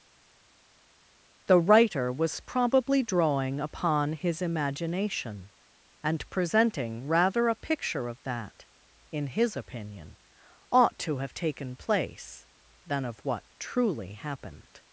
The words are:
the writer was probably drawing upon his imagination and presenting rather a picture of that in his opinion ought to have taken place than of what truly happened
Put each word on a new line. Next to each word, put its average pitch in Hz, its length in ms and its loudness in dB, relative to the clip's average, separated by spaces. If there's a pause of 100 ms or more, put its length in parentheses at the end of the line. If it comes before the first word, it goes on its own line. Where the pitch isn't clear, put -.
(1500)
the 180 140 8
writer 170 520 6
was 156 280 -2
probably 262 640 2
drawing 143 580 2
upon 151 540 0
his 165 260 -2
imagination 160 1080 -4 (520)
and 156 280 -2
presenting 160 760 0
rather 190 420 2
a 226 60 0
picture - 540 -4
of 120 140 -10
that 120 420 -6 (480)
in 147 140 -2
his 208 300 0
opinion 104 600 -10 (560)
ought 247 280 6
to 147 180 -2
have 135 160 -6
taken 135 420 -4
place - 680 -4 (400)
than 139 180 -2
of 120 200 -8
what 123 200 -2 (140)
truly 123 560 -2
happened 107 680 -10 (120)